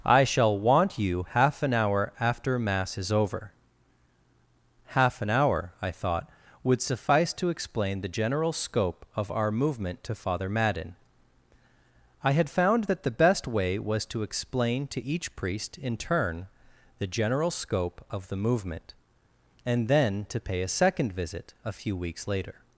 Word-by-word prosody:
I 135 - +9
shall 110 -4 +4
want 135 - +5
you 90 -4 -1
half 135 +6 +4
an 140 -5 +2
hour 100 -2 +2
after 120 +2 0
Mass 95 -5 -1
is 95 0 -4
over." 105 -2 0 1.3
Half 130 -1 +2
an 105 - -2
hour, 120 -8 +2
I 95 - -3
thought, 85 0 -3 0.4
would 125 -2 +3
suffice 145 +6 +3
to 180 - -1
explain 100 - -3
the 95 -3 -7
general 145 +9 +1
scope - - -2
of 105 -2 -3
our 105 -1 0
movement 110 - -2
to 115 - -5
Father 95 -1 -3
Madden. 105 -5 0 1.3
I 135 - +4
had 160 +1 +3
found 205 +8 +3
that 195 -3 -2
the 140 - 0
best 165 - +5
way 100 -6 0
was 110 0 -2
to 115 - -5
explain 125 +5 -2
to 130 - -6
each 160 +7 -4
priest 100 +2 -5
in 125 -4 -4
turn 95 - -1 0.5
the 100 - -3
general 125 - 0
scope 90 - -3
of 95 -2 -8
the 95 - -5
movement, 100 -6 -3 0.7
and 120 -1 0
then 115 -9 +3
to 120 - -4
pay 95 -5 -4
a 95 - -3
second 180 - +3
visit 90 -2 -8
a - - -5
few 100 -3 -5
weeks 85 -2 -7
later. 95 -2 -5
110 Hz, 160 wpm, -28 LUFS, 95-135 Hz, 1.3 s, I